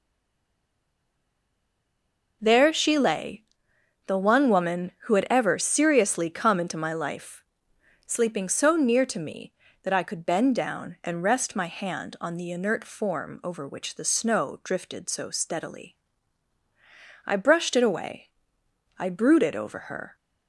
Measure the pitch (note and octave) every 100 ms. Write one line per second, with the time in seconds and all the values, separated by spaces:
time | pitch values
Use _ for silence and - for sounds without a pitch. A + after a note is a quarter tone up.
0 | _ _ _ _ _ _ _ _ _ _
1 | _ _ _ _ _ _ _ _ _ _
2 | _ _ _ _ G#3+ A#3 D4+ D#4 - D4+
3 | A3+ D3+ - G3+ _ _ _ _ _ _
4 | - F#3+ G3 B3+ C#4 F#3+ E3+ F3+ F3+ _
5 | - G3+ - B3 G#3 D3 - - D#4 C#4
6 | G3 - E3 - A3+ F#3 E3+ E3 D#3+ D#3+
7 | D3 F3 - - _ _ _ _ _ _
8 | - - A3+ A3 F#3 - C#4+ E4 B3 A#3+
9 | C4 F#3 D3 - - _ _ _ - F#3+
10 | E3+ E3+ E3 F3 C4 B3 D3+ - - F3
11 | - E3+ F#3 B3+ - G#3 F3 - F#3+ C#3+
12 | F#2+ - E3+ E3+ F3 F3 G3 A3+ - -
13 | G#3 D3+ D#2+ D3 F3+ E3 C#3 - - -
14 | - - A3+ G#3 C3+ - - F#3 - -
15 | - - - - - E3 - - - _
16 | _ _ _ _ _ _ _ _ _ -
17 | - - - G3+ B3+ E4 - B3+ A#3+ E3
18 | - - _ _ _ _ _ _ _ -
19 | F#3 F3 B3 D#4+ D#3+ G2+ G#2+ - - -
20 | - _ _ _